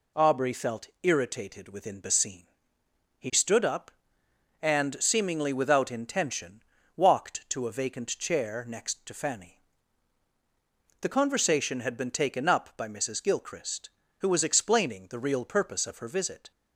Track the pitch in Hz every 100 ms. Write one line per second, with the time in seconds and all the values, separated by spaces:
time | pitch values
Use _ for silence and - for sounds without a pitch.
0 | _ - 156 135 127 117 127 110 - _
1 | 180 156 120 127 98 101 95 98 107 98
2 | 101 - 110 90 87 _ _ _ _ _
3 | _ _ 135 - - 214 185 160 - _
4 | _ _ _ _ _ _ 156 147 143 131
5 | - 226 190 160 143 131 135 143 131 117
6 | 117 196 151 - 90 104 _ _ _ -
7 | 185 127 - - _ 139 120 113 131 127
8 | 117 - - 165 110 113 120 113 - -
9 | - - 147 110 87 _ _ _ _ _
10 | _ _ _ _ _ _ _ _ _ _
11 | 180 269 285 277 - 151 - 127 123 120
12 | 127 - 139 127 156 147 - - 113 104
13 | - 107 202 175 - 87 - - - _
14 | _ _ 190 175 160 - - 233 156 95
15 | 95 120 135 135 117 208 - 95 - -
16 | 117 175 180 - - _ _